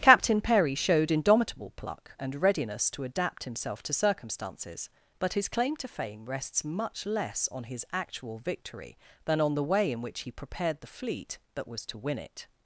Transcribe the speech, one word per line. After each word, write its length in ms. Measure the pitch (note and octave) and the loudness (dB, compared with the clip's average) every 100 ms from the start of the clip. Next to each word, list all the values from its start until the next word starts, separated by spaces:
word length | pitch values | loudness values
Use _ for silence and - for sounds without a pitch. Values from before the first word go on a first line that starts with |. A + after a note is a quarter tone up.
Captain 400 | - B3 - G#3+ | 12 10 8 2
Perry 320 | G#3+ A3+ D#3 | 4 4 4
showed 380 | C#3 - D#3+ D#3+ | 0 4 4 4
indomitable 580 | D#3 F3 A3 A3+ - G2 | 4 6 6 4 -6 -14
pluck, 360 | - G#2+ D#2 - - | -10 -10 -10 -16 -8
and 220 | C3+ C#3+ | -6 2
readiness 480 | F#3 F#3+ A2 G#2 - | 2 2 -2 -2 -4
to 140 | - | -4
adapt 400 | B2+ F#3 F3+ - | -6 -2 -4 -4
himself 400 | - A#2 B2+ G#2 | -10 -8 -6 -8
to 100 | - | -6
circumstances; 960 | - G#3 F#3+ A2+ - G2 - - E2+ - _ _ _ | 0 2 0 -6 -8 -8 -8 -12 -10 -14 _ _ _
but 140 | F#3 | -2
his 140 | G3+ G3+ | -2 -2
claim 300 | - B3+ D4+ | -2 -2 -2
to 100 | B3+ | -8
fame 380 | - A2+ G#2+ | -8 -8 -8
rests 400 | A2 C3 - - | -8 -6 -4 -4
much 400 | D3+ F3+ A3 - | -4 -4 -6 -6
less 420 | G3+ A3 B2+ - - | -4 -4 -4 -4 -4
on 140 | B2 | -6
his 200 | A#2 B2 - | -8 -10 -8
actual 460 | F#3 - - A#2+ A2+ | -8 -8 -10 -10 -8
victory 580 | D3 - - G#2 B1+ - - _ | -6 -6 -10 -14 -16 -18 -20 _
than 140 | - D#3 | -2 2
on 140 | D3+ | 2
the 100 | D3 | 2
way 280 | C#3+ G3 F#3+ | 2 2 2
in 100 | A#2 | -2
which 200 | A#2+ - | -6 -8
he 100 | - | -12
prepared 500 | - D3 - E3+ D3 | -12 -12 -4 -4 -4
the 60 | - | -12
fleet 500 | - B3+ C3 - - _ | -8 -6 -6 -8 -16 _
that 140 | - - | -10 -8
was 180 | A2+ | -10
to 140 | - G#2+ | -10 -8
win 180 | C3 C3 | -4 -4
it. 300 | D#2+ - - _ | -8 -14 -18 _